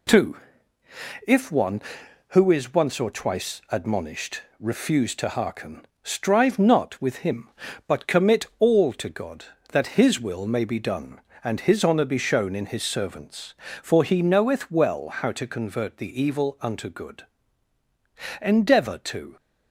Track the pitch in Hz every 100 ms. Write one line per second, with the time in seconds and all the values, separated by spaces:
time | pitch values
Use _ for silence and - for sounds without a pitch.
0 | - 220 98 - - _ _ _ _ -
1 | - - - 254 - 143 95 104 - -
2 | - _ _ 190 190 156 123 175 147 -
3 | 113 - 120 95 - - _ 107 95 104
4 | 78 78 - - - _ 107 117 - 151
5 | 110 - 104 - 95 - 78 - _ _
6 | - - 196 208 262 247 202 220 - -
7 | 135 - 170 117 - _ - - - 147
8 | - 175 196 220 - _ 233 220 156 -
9 | - - 82 82 - _ _ 143 131 -
10 | 262 196 113 90 101 120 113 117 110 90
11 | 65 65 _ - 120 113 - 220 170 160
12 | 139 135 - 131 98 98 101 113 - -
13 | 95 80 71 - - - - - - 165
14 | 147 185 175 196 226 269 - 160 131 78
15 | 76 - 123 - 127 120 107 117 104 _
16 | 104 127 143 139 143 139 120 104 98 -
17 | 80 - - _ _ _ _ _ _ _
18 | _ _ - - 202 220 196 254 123 85
19 | - 101 71 - _ _ _